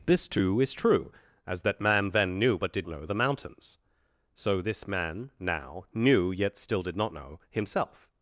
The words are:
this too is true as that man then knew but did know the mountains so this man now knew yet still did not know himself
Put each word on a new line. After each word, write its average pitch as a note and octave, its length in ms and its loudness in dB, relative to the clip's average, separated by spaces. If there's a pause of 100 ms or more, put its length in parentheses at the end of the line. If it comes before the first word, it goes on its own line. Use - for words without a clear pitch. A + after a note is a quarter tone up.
this F3 220 4
too G2 320 2
is C3 140 0
true F3 380 2 (340)
as F2+ 160 -6
that - 200 -2
man G2+ 280 4
then F#2+ 300 2
knew A2 180 4
but F2+ 160 -2
did F2 140 -4
know D#2 200 -8
the F#2+ 80 -4
mountains - 640 -4 (560)
so G2 260 0
this F#2+ 280 -4
man F#2 500 -4
now E2 460 -6 (100)
knew A2+ 380 4
yet G2 240 -2
still G2 260 -4
did E2+ 140 -6
not G#2 180 -2
know D2 280 -14 (100)
himself - 600 -4 (120)